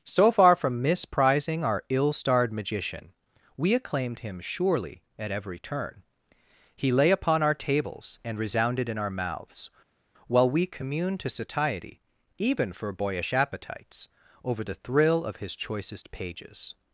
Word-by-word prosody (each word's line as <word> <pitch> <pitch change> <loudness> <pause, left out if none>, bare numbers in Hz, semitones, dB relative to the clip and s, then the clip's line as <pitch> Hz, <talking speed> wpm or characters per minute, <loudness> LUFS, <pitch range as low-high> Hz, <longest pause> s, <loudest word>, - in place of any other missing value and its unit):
So 205 +5 +6
far 190 -6 +9
from 125 -8 -2
misprizing 150 0 +3
our - - 0
ill 135 +3 +2
starred 125 -5 +2
magician 105 -2 -5 0.4
we 180 - +2
acclaimed 130 - -2
him 100 -7 -9
surely 180 - -2 0.2
at 105 -2 -6
every 100 -3 -5
turn; - - -7 0.7
he 135 - 0
lay 140 +6 +6
upon 165 -4 +3
our 150 0 +4
tables 150 0 -3
and 115 -2 -6
resounded 115 +3 +1
in 110 -1 -4
our 105 -1 -2
mouths, 90 -3 -6 0.6
while 125 +1 +5
we 165 +8 +1
communed 170 +6 -4
to - - -2
satiety, - - -2 0.3
even 220 - 0
for 105 +3 -6
boyish 95 -2 -3
appetites, - - -2 0.4
over 120 -3 -3
the 100 -2 -7
thrill 155 - +3
of - - -7
his 95 -6 -5
choicest - - -5
pages. 90 -2 -6
130 Hz, 145 wpm, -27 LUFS, 105-160 Hz, 0.7 s, far